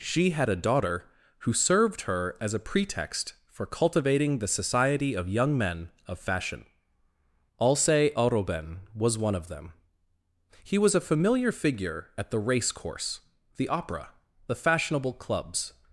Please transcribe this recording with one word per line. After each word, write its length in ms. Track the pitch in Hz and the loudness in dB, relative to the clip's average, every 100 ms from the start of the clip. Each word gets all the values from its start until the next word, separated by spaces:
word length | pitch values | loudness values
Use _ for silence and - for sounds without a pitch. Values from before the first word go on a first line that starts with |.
She 280 | - 156 180 | -2 2 2
had 180 | 156 123 | 2 0
a 60 | |
daughter 500 | 90 107 135 95 87 - _ _ _ | 0 2 2 2 -4 -8 _ _ _
who 140 | - | -2
served 480 | 117 - 185 226 - | 2 4 4 4 0
her 340 | - 90 90 - | -4 -2 -2 -4
as 140 | 107 | -4
a 40 | 104 | -4
pretext 760 | - 101 101 - 76 - - - | -4 -4 -4 -6 -6 -6 -8 -12
for 220 | _ - 101 | _ -10 -10
cultivating 720 | - 165 165 135 139 147 139 | 0 2 4 2 2 2 0
the 80 | 101 | 0
society 680 | - 98 123 135 143 139 | -2 0 2 2 2 -2
of 160 | 98 90 | -2 -2
young 260 | 107 139 | 0 2
men 360 | 139 95 85 82 _ - | 2 0 -4 -12 _ -12
of 100 | 92 | -8
fashion. 480 | - 92 - 57 - _ _ _ _ _ _ _ _ _ | -4 -4 -4 -10 -16 _ _ _ _ _ _ _ _ _
Alcée 520 | 120 143 - 151 147 | 2 4 4 4 4
Arobin 640 | - 120 117 95 82 80 87 98 | 4 2 2 0 -4 -6 -12 -12
was 240 | 110 117 110 | 0 0 2
one 160 | 110 | 0
of 120 | 101 80 | -2 -4
them. 260 | 76 80 - _ _ _ _ _ _ _ - | -12 -14 -20 _ _ _ _ _ _ _ -20
He 160 | - 202 | -2 2
was 160 | 208 | 4
a 60 | 185 | 4
familiar 500 | - 156 185 254 247 | 2 2 4 2 0
figure 580 | - 156 117 90 80 - - | 0 -2 0 -6 -8 -10 -10
at 140 | - | -4
the 80 | 113 | -2
race 320 | 107 127 - | 0 0 0
course, 500 | - 85 - - - _ _ _ - | -4 -10 -6 -8 -8 _ _ _ -6
the 100 | - | -2
opera, 460 | 160 - 80 - _ _ _ - | -2 -4 -10 -10 _ _ _ -8
the 80 | |
fashionable 600 | 120 165 165 - 151 160 | -2 2 2 0 -2 -2
clubs. 580 | - - 95 - - - - _ | -6 -4 -4 -2 -6 -8 -14 _